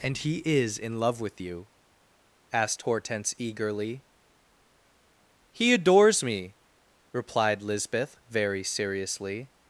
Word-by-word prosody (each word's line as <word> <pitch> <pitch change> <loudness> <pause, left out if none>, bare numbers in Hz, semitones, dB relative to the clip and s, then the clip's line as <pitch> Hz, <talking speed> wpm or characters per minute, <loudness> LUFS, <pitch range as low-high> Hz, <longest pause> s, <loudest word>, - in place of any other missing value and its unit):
"And 135 0 -2
he 155 +2 -3
is 130 -9 +2
in 115 0 -7
love 115 0 0
with 100 -3 -8
you?" 90 +1 -10 0.9
asked - - 0
Hortense 110 -2 -2
eagerly. 110 +1 -5 1.5
"He 240 +1 +3
adores 200 -1 +8
me," 100 -6 -5 0.6
replied 110 -4 0
Lisbeth 105 -1 -3
very 100 -3 -1
seriously. 100 +4 -4
110 Hz, 105 wpm, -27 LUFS, 105-130 Hz, 1.5 s, adores